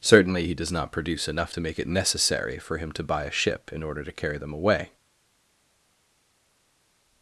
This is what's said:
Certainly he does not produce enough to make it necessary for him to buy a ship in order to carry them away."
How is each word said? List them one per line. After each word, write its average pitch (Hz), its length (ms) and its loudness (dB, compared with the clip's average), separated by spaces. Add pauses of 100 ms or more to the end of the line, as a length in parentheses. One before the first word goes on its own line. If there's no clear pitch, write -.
Certainly 92 460 6
he 87 80 -2
does 82 160 -4
not 80 200 -2
produce 80 360 -4
enough 82 260 -4
to 85 100 -6
make 80 180 -4
it - 80 -4
necessary - 720 0
for - 180 -6
him 80 160 -6
to - 100 -6
buy 76 220 -2
a - 60 -6
ship - 420 -2
in 78 100 -6
order 73 220 -6
to - 80 -12
carry 76 240 -4
them 73 160 -8
away." 92 380 0 (2250)